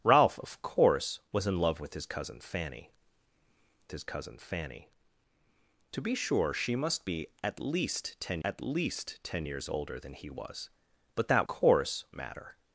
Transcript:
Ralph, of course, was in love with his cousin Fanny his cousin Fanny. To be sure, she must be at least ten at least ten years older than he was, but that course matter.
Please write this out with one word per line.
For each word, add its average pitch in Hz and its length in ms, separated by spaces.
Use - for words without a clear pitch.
Ralph, 123 360
of - 240
course, 82 560
was 98 140
in 95 140
love 80 200
with 76 140
his 78 140
cousin 71 320
Fanny 73 520
his 82 140
cousin 65 320
Fanny. 73 520
To - 100
be 123 140
sure, 85 380
she - 240
must 147 260
be 82 240
at 101 160
least 147 640
ten 85 220
at 101 160
least 147 640
ten 80 200
years 69 240
older 73 300
than 69 160
he 73 160
was, - 400
but 113 100
that 120 220
course - 560
matter. - 420